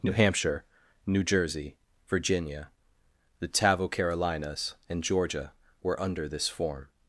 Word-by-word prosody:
New 95 - +2
Hampshire, 100 -3 +4 0.4
New 95 0 +3
Jersey, 80 -6 +1 0.3
Virginia, 75 -5 0 0.7
the - - -4
tAvo 95 -3 +4
Carolinas, 85 -4 -1
and 85 -1 -4
Georgia 90 0 0 0.3
were - - -1
under 90 -5 -3
this 75 -1 0
form. 70 -2 -5
85 Hz, 120 wpm, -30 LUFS, 75-95 Hz, 0.7 s, Hampshire